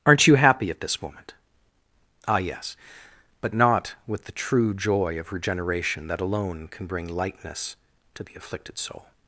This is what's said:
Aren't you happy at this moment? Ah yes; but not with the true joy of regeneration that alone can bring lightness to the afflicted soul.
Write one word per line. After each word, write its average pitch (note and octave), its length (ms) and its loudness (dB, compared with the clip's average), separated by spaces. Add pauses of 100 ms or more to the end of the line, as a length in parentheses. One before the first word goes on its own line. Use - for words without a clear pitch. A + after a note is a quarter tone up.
Aren't D3 220 8
you D#3 80 10
happy C3+ 380 6
at - 100 -8
this - 180 -6
moment? - 360 -14 (920)
Ah G#2+ 120 2
yes; E2 360 -8 (640)
but G#2 120 -4
not A#2 420 2 (120)
with G#2+ 180 -6
the - 80 -14
true A2+ 400 2
joy G2 460 0
of E2 140 -8
regeneration F2 760 -4
that F2 140 -4
alone F#2 500 -4
can F#2+ 160 -12
bring E2+ 260 -6
lightness F2+ 640 -6 (400)
to - 80 -12
the - 140 -16
afflicted - 420 -12
soul. - 300 -12 (180)